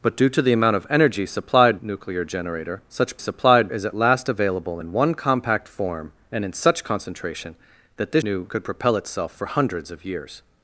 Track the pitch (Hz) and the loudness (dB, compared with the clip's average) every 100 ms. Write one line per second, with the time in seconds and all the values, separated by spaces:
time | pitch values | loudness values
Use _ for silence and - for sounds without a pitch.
0 | 113 - 131 143 127 113 113 101 - 147 | -2 2 2 4 2 4 4 2 0 2
1 | 147 101 92 - - 127 123 98 107 98 | 2 2 -4 -6 2 6 6 4 -6 -8
2 | - 90 82 92 87 82 80 95 _ - | -6 -6 -4 -6 -4 -6 -6 -10 _ -4
3 | 127 - - - 131 123 101 107 98 104 | -4 -2 -10 2 6 6 4 -2 -4 0
4 | 117 127 - 107 101 92 85 85 82 101 | 2 2 0 0 0 -2 -6 -8 -4 0
5 | 151 160 139 127 120 107 - - 95 82 | 0 0 0 0 0 -2 -4 -6 -4 -4
6 | 78 _ _ 117 98 - 165 170 - 104 | -10 _ _ -6 -6 0 2 2 -4 -6
7 | - 87 87 80 82 78 _ _ _ - | -4 -8 -8 -8 -12 -16 _ _ _ -8
8 | 104 156 107 95 90 113 - 95 127 107 | 0 0 0 -4 -4 -6 -6 -2 0 0
9 | - - 82 - 101 - 135 90 76 85 | -2 -6 -6 -6 -4 0 0 -2 -10 -12
10 | 95 87 69 - _ _ | -8 -8 -10 -18 _ _